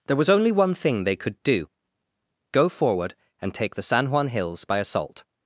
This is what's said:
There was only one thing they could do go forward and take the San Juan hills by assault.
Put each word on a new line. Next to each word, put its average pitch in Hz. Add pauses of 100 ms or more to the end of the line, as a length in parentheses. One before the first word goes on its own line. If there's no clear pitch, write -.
There 143
was 151
only 214
one 190
thing 123
they 98
could -
do 98 (800)
go 143
forward 98 (260)
and 98
take -
the 98
San 127
Juan 143
hills 92
by 101
assault. - (220)